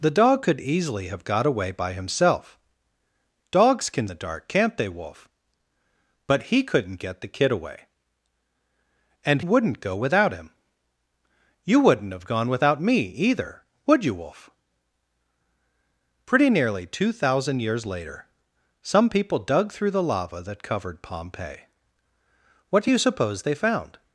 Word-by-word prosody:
The 155 0 +2
dog 250 - +5
could 170 - 0
easily 140 - -3
have 100 -3 -11
got 110 +5 -1
away 105 -11 -1
by 90 -1 -6
himself, 95 - 0 0.9
dogs 230 +7 +4
can 110 - -3
the 90 - -10
dark, 80 -1 -10
can't 225 +4 +1
they, 105 - -1
Wolf? 85 -2 -14 1.0
but 140 0 +2
he 260 +4 +2
couldn't 95 - -2
get 95 -1 -10
the - - -11
kid - - +1
away. - - -7 1.4
And 145 -1 +2
wouldn't 215 - +1
go - - -6
without 180 - +3
him. 80 -1 -14 1.1
You 255 +10 +5
wouldn't 105 - +3
have 90 -1 -14
gone 115 +4 -2
without 145 +4 +2
me, 235 +3 +2
either, 245 +8 -2 0.2
would 310 +2 +4
you, 115 - -1
Wolf? 85 -2 -16 1.8
Pretty 270 +2 +5
nearly 110 - +1
two 195 - -2
thousand 135 - -1
years 115 +1 -3
later, 90 -5 -10 0.5
some 210 +5 +4
people 200 -1 -1
dug 205 +2 0
through 205 0 -2
the 195 -1 0
lava 90 - -4
that 100 +3 -13
covered 90 -7 -7
Pompeii. 85 +1 -12 1.0
What 200 +2 +3
do 265 - +1
you 255 - +5
suppose 110 - 0
they 145 - -1
found? 220 +9 -3
140 Hz, 145 wpm, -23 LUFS, -, 1.8 s, dog